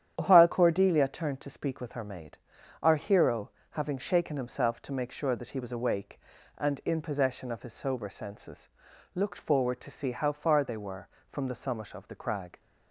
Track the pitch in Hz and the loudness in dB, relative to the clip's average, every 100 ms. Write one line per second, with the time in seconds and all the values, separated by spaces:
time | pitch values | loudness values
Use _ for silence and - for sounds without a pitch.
0 | _ - 165 180 170 - 175 165 190 160 | _ -6 8 10 10 6 4 6 4 4
1 | 135 - 160 135 139 - 143 - 120 123 | 2 0 -4 -4 -8 -6 -6 -6 -8 -8
2 | 107 92 78 - _ - - - 160 151 | -8 -10 -12 -18 _ -20 -20 0 2 2
3 | - 196 143 117 104 _ _ - 143 135 | 2 4 4 2 -6 _ _ -6 -4 -4
4 | - 180 170 147 120 - 120 117 - 135 | 0 0 0 -6 -4 0 0 0 -6 -6
5 | 123 - 139 120 123 135 120 120 120 101 | -4 -4 -2 -2 -4 -6 -6 -2 0 -2
6 | - - - - - - 147 143 - 165 | -4 -20 -20 -20 -20 -4 -4 -2 -2 -4
7 | 156 143 131 - 127 113 120 - 139 127 | -2 0 0 -2 -8 -8 -8 -6 -4 -4
8 | 104 - 104 104 - - - _ - - | -6 -6 -8 -10 -14 -14 -16 _ -20 -20
9 | _ 180 196 - - 139 123 127 - - | _ -4 -4 -4 0 2 2 -4 -6 -4
10 | 135 117 147 143 170 151 135 110 101 95 | -4 -2 -2 0 2 2 0 -6 -6 -8
11 | - _ _ - 135 123 135 113 107 95 | -12 _ _ -6 -4 -4 -4 -4 -6 -12
12 | - 104 - 104 90 - _ _ _ | -12 -8 -4 -4 -6 -16 _ _ _